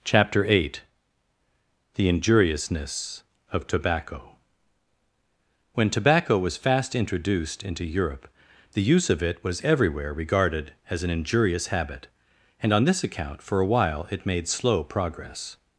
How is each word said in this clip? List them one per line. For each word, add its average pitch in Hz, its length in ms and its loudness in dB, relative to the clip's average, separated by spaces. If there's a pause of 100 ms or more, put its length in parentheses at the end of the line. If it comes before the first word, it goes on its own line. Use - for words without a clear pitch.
CHAPTER 104 420 4
eight 95 360 2 (1120)
THE 98 160 2
INJURIOUSNESS 85 1120 0 (280)
OF - 160 -4
TOBACCO 80 680 -4 (1400)
When 107 180 2
tobacco 127 480 4
was 90 180 -2
fast 131 380 0
introduced 92 680 -4
into 92 240 -8
Europe 80 420 -4 (460)
the 104 80 0
use 156 300 2
of 82 100 0
it 85 220 -4
was 92 200 -6
everywhere 78 520 0
regarded 80 580 0 (180)
as 85 140 -6
an 87 60 -2
injurious 87 580 0
habit, 73 400 -6 (540)
and 107 100 2
on 107 140 6
this 185 180 2
account 76 380 -8
for 98 180 -2
a 95 60 4
while 90 440 0
it - 160 -6
made 87 220 -2
slow 101 360 0
progress. - 760 -6 (200)